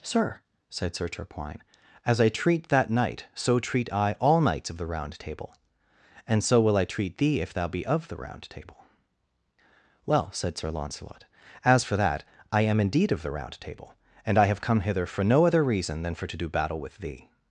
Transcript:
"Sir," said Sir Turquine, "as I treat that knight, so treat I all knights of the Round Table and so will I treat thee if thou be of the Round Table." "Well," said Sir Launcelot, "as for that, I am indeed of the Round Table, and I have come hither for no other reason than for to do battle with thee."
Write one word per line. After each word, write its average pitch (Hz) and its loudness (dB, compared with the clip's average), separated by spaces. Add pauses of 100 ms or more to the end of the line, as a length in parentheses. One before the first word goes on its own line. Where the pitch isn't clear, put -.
"Sir," - -2 (260)
said - -6
Sir 85 -4
Turquine, 78 -10 (460)
"as 117 4
I 117 6
treat 165 0
that 135 2
knight, 110 -2
so 123 2
treat 120 -2
I 104 2
all 156 2
knights 92 0
of 87 -10
the 85 -6
Round 80 -8
Table - -12 (720)
and 110 2
so 123 4
will 110 4
I 95 4
treat 92 -6
thee 143 0
if 82 -6
thou 87 -2
be 87 -4
of 160 -2
the - -10
Round - -12
Table." - -18 (1200)
"Well," 110 0
said - -4
Sir 80 -4
Launcelot, - -10 (400)
"as 127 6
for 104 -2
that, 80 0 (280)
I 107 4
am 107 2
indeed 117 2
of 80 -2
the 78 -6
Round 71 -10
Table, - -14 (300)
and 101 4
I 107 8
have 101 0
come 113 2
hither 92 0
for - -4
no 131 6
other 165 4
reason 92 -2
than 85 -2
for 92 -8
to 82 -10
do 82 -6
battle 78 -2
with 69 -12
thee." 69 -12 (220)